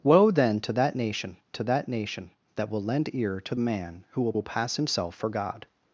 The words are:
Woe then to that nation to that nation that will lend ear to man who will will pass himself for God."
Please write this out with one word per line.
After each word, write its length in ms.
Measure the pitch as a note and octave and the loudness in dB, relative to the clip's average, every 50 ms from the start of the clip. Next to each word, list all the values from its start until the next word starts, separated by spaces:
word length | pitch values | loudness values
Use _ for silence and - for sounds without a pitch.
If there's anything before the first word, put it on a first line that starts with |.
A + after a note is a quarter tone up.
| - | 8
Woe 280 | C#3 D3+ F#3 G#3 A3 | 8 8 8 8 6
then 280 | F#3+ D3 B2+ A2+ G#2 G#2+ | 6 4 4 4 2 0
to 120 | - - G#2+ | -2 -2 2
that 240 | A#2+ C3 C#3+ - | 2 2 2 2
nation 420 | C3 A#2 G#2+ G#2+ - - G2 F2+ _ _ _ | -2 -2 -2 -4 -6 -8 -10 -12 _ _ _
to 120 | - - A2 | -8 -6 -2
that 240 | A2+ B2 C#3+ - - | 0 0 -2 -2 -2
nation 420 | B2 A2+ G#2 G2+ - - F#2 F2+ _ _ _ _ _ | -4 -4 -4 -6 -8 -10 -12 -14 _ _ _ _ _
that 140 | - G#2+ G#2+ | -6 -4 -2
will 140 | G#2+ G#2+ | -4 -4
lend 320 | G2 G#2+ B2 D3 D#3 - - | -2 0 0 0 -2 -2 -2
ear 260 | C3+ A2+ G2 F#2+ F#2+ | -2 -2 -2 -2 -6
to 140 | - - - A#2+ | -6 -6 -4 -2
man 460 | A#2+ A#2+ A2 G2 F2 E2+ E2+ F#2 F#2 _ | 0 -2 -2 -4 -6 -8 -12 -16 -18 _
who 120 | - C3 | -4 0
will 100 | B2 A2+ | 0 0
will 100 | G#2 G#2+ | 0 0
pass 360 | G#2 - - A#2 A#2 A#2+ - | -4 -2 -4 -4 -2 -2 -2
himself 380 | - D3+ D3 - - F2+ E2+ - | -4 -2 -2 -2 -2 -4 -4 -6
for 140 | - - A2 | -6 -6 -4
God." 360 | G#2 G#2+ G2+ F#2+ - A2 - _ _ _ _ _ | -4 -4 -4 -6 -8 -12 -14 _ _ _ _ _